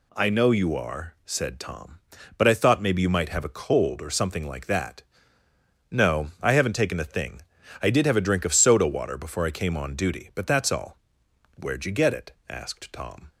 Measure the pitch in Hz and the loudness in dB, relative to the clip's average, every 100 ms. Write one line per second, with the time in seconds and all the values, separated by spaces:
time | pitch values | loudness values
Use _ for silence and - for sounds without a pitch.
0 | _ 98 104 107 123 110 87 69 60 67 | _ -2 0 4 4 4 0 -2 -6 -10
1 | 82 _ - - 71 67 - - - - | -12 _ -8 -6 -6 -8 -14 -14 -16 -20
2 | _ - - - 113 113 127 104 101 92 | _ -20 -20 2 4 6 4 4 2 2
3 | 92 87 78 85 - - - 147 76 65 | 2 2 -2 -6 -8 -12 0 2 2 -2
4 | 76 - 98 92 76 65 - 95 62 - | -6 -2 -2 -4 -8 -10 -4 -4 -4 -14
5 | _ _ _ _ _ _ _ _ _ 123 | _ _ _ _ _ _ _ _ _ 2
6 | 98 78 76 - 104 143 131 104 98 87 | 2 2 -4 -2 2 2 2 0 -2 -2
7 | 80 98 62 55 _ _ - - 101 131 | -6 -6 -8 -14 _ _ -20 -2 2 2
8 | 151 110 95 95 101 - 127 113 80 69 | 2 2 2 0 2 4 6 6 4 -2
9 | 62 69 80 - 82 76 92 82 69 71 | -8 -10 -8 -4 -4 -2 -4 -2 -6 -2
10 | 92 - - - 95 139 - 65 50 - | -4 -4 -10 -8 -2 0 0 -4 -6 -18
11 | _ _ _ _ _ - 73 64 85 107 | _ _ _ _ _ -12 -8 -8 -6 0
12 | 151 73 - _ - 64 - - - - | 0 0 -12 _ -14 -12 -12 -14 -16 -14
13 | 62 50 80 _ | -14 -14 -20 _